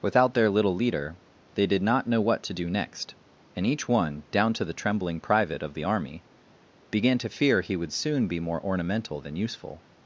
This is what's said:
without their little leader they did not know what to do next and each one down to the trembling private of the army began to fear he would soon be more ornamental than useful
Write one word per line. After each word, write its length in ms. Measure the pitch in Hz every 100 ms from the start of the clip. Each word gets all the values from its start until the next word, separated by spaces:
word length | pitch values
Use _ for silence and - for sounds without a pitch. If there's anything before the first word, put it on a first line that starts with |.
without 320 | 104 123 127
their 160 | 120 110
little 240 | 101 101
leader 440 | 90 120 78 73 87 - _ _
they 140 | - 98
did 160 | 98
not 240 | 101 123 117
know 140 | 113
what 200 | 107 110
to 100 | -
do 180 | 87 87
next 460 | 101 - - - - _ _ _
and 100 | -
each 240 | 101 147 -
one 360 | 117 80 73 -
down 220 | 104 110
to 120 | 113
the 80 | 85
trembling 460 | - 104 104 90 82
private 440 | - 107 90 71
of 100 | 78
the 100 | 76
army 420 | 80 104 69 82 - - _ - _ _ _
began 260 | 107 120 123
to 100 | 110
fear 320 | - 143 113
he 140 | -
would 160 | 92 82
soon 360 | - 151 147 101
be 120 | 85
more 240 | 85 82
ornamental 580 | 98 92 87 110 110 73
than 140 | 73
useful 520 | 78 113 - - 90 _ _